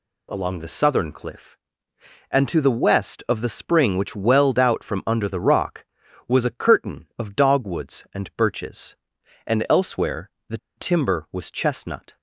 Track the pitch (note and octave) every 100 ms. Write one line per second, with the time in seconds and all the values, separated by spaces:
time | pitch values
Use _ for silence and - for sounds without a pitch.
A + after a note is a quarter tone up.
0 | _ _ - G2+ F2+ F#2 E2 - D3 B2+
1 | D#2+ - E2 D#2 - _ _ _ _ _
2 | - - _ C3+ C#3 D#3+ C3+ A#2 F#3 E3
3 | - - - A2+ A#2 - - E3+ B2 F#2
4 | G2+ G#2 G2+ C3+ C#3+ B2+ B2+ A2+ - G2
5 | - A2+ G2+ F#2 G#2+ C3 D2 - _ _
6 | _ - - B2+ A#2+ _ - A3 G#2+ D2
7 | - - G#2 G2+ C#3 C#3 G2+ E2 C#2+ -
8 | - G2 G2 - A2 - - - - -
9 | _ _ _ _ - A2 - E3 F#3+ -
10 | E2 C#2 G2 _ _ A2 _ _ - F3
11 | A#2 E2+ - F#2 - - D3+ C3 - C#2+
12 | - _